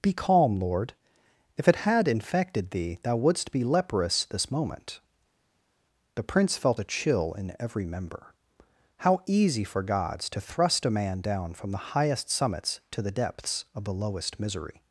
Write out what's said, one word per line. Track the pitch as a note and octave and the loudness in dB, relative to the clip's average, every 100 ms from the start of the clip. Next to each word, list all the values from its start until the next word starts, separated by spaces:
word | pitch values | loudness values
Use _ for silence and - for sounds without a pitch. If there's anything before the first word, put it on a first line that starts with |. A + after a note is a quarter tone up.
"Be | G3 | 2
calm, | F3+ - F#3 C#3 G2 | 0 4 6 6 4
lord; | F#2 F2+ B2 - _ _ _ _ _ - | 0 0 -2 -10 _ _ _ _ _ 4
if | - | 4
it | E3+ | 4
had | G#3 A3+ F3 | 4 2 4
infected | A2+ - F3+ F3+ - F#2 | 0 0 -2 0 -2 -2
thee | F#2+ E2+ F2 | -4 -4 -4
thou | A#2+ | -2
wouldst | A#2 C#3 F3+ - | 2 4 2 -2
be | C3+ | -2
leprous | A#2+ E3+ - G2+ E2+ - | 2 2 2 0 2 0
this | - G2 - | -2 -4 -2
moment." | C#3 B2+ C#2 - - _ _ _ _ _ _ _ _ _ _ _ - | -2 -4 -6 -14 -18 _ _ _ _ _ _ _ _ _ _ _ -8
The | |
prince | - F#3+ G3 - | 0 2 2 2
felt | C3+ A#2 | 2 0
a | |
chill | G2+ - D#3 A2+ E2 | -2 -2 2 2 0
in | G#2 F#2+ - | -4 -8 -6
every | A#2 G#2+ F2+ | -6 -4 -4
member. | F2 F2 - - _ _ _ - _ _ _ | -6 -8 -12 -16 _ _ _ -20 _ _ _
How | F#3 F#3 F#3+ | 2 2 2
easy | G3+ G3+ A#2+ | 2 4 2
for | G2 G2 | -2 -2
gods | G2 G2+ F2+ G#2+ - | 0 0 0 -4 -6
to | G#2 | -8
thrust | - - E3+ - B2+ | -6 0 2 2 0
a | |
man | G#2+ G2 F#2+ | 0 0 -2
down | G#2 G2 E2+ F2+ | -2 -2 -4 -8
from | G2+ | -6
the | G2 - C#3+ | -6 -2 0
highest | D3+ B2+ - | 0 0 -4
summits | - C3 E2 - - _ | -2 0 -2 -6 -8 _
to | - | -6
the | G2+ | -4
depths | G#2 A2 - - - - | -2 -4 -4 -6 -6 -8
of | - | -8
the | G#2 | -6
lowest | F#2+ G#2+ F#2+ - - | -4 -4 -4 -8 -6
misery! | G#2 F#2+ D2+ - _ | -4 -4 -8 -12 _